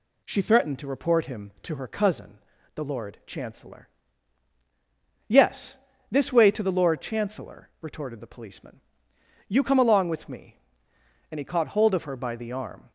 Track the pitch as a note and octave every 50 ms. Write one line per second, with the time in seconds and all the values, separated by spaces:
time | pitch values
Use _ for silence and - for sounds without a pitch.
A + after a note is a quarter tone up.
0 | _ _ _ _ _ - - G#3 F#3 - G#3+ A#3+ - D#3 C#3 - D3+ C#3 C3+ -
1 | - E3 E3+ E3 D3 - B2+ G#2 G2+ G#2 _ _ - - D#3 B2+ C3+ - - -
2 | G#3 G3 E3 - G2 F#2 G#2+ _ _ _ _ _ _ _ _ D#3 D3+ C3+ C#3+ B2
3 | A2 G2+ G2 _ _ - - E3 C3 A2+ - - - - F#2+ - - _ _ _
4 | _ _ _ _ _ _ _ _ _ _ _ _ _ _ _ _ _ _ _ _
5 | _ _ _ _ _ _ G#3 C4+ - - - - - - - _ _ _ _ _
6 | _ _ G3+ C4+ C#4 - C4 A#3+ A3 G3+ G#3+ - F#3 F#3+ F3+ F#3 F3+ E3+ D#3+ D#3
7 | - - A3 A3 G#3+ F#3+ - - G#2+ - - - - _ _ _ - D3+ - -
8 | D3 B2+ A#2 G#2 A#2 - - A#2+ A#2 G2+ F#2 - - - - _ _ _ _ _
9 | _ _ _ _ _ _ _ _ _ _ F#3 C4 C#4 - C#4 C4 B3 A#3 G#3+ G3
10 | F3+ E3+ E3 - - - C3 G2+ - - _ _ _ _ _ _ _ _ _ _
11 | _ _ _ _ _ _ D#3+ D3 C#3 - F3 F3 D3+ C3 - G#3 A3 A3 F#3 E3+
12 | - D#3 C3+ B2 C3 A#2+ A#2 A2+ A#2+ A#2 B2 C3 B2 F#2+ F#2+ - - -